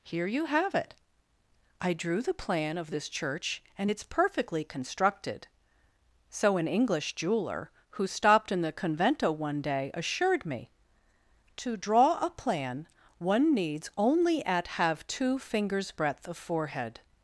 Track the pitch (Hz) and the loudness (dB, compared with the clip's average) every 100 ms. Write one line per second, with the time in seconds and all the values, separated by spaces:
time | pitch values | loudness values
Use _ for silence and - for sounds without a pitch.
0 | - 170 180 254 320 302 381 170 - - | -6 -4 -2 -2 0 0 2 -2 -4 -14
1 | _ _ _ _ _ _ _ _ 180 165 | _ _ _ _ _ _ _ _ -4 -2
2 | 170 175 254 359 - 170 151 170 156 151 | -2 -2 -2 -4 -2 -2 -2 -4 -6 -6
3 | - - 151 151 - - _ - 202 214 | -6 -6 -4 -4 -6 -8 _ -4 -4 -4
4 | - - 381 - 233 160 151 135 127 - | -4 0 2 0 -2 -4 -4 -8 -8 0
5 | 190 - - 104 - _ _ _ _ _ | 0 0 -10 -10 -14 _ _ _ _ _
6 | _ _ _ - 208 190 160 185 247 160 | _ _ _ 0 2 4 2 2 2 0
7 | - - 165 226 147 80 - _ _ - | -2 -4 -2 0 -2 -6 -8 _ _ -4
8 | 190 - 214 214 - 185 160 - 175 156 | -4 2 6 6 4 -2 -2 -2 -4 2
9 | 202 302 196 156 151 147 143 139 139 - | 2 4 0 0 -2 -2 -2 -2 -4 -6
10 | - - 370 349 165 120 - _ _ _ | -6 0 0 0 -2 -8 -10 _ _ _
11 | _ _ _ _ _ - 247 214 202 220 | _ _ _ _ _ -10 -6 -6 4 6
12 | 277 339 349 - 262 170 131 127 160 _ | 6 4 -2 -4 -2 -2 -2 -6 -10 _
13 | _ _ 175 214 311 254 165 151 - - | _ _ 0 4 4 4 2 -4 -8 0
14 | 214 330 349 320 - 180 - - 170 156 | 2 4 4 2 2 0 0 2 2 2
15 | - - 254 262 - 214 202 196 196 - | -6 -2 0 0 0 -2 0 -2 -4 -2
16 | 151 131 - 170 - 165 151 143 117 - | -2 -2 -10 -12 -2 -2 -2 -4 -6 -10
17 | _ _ | _ _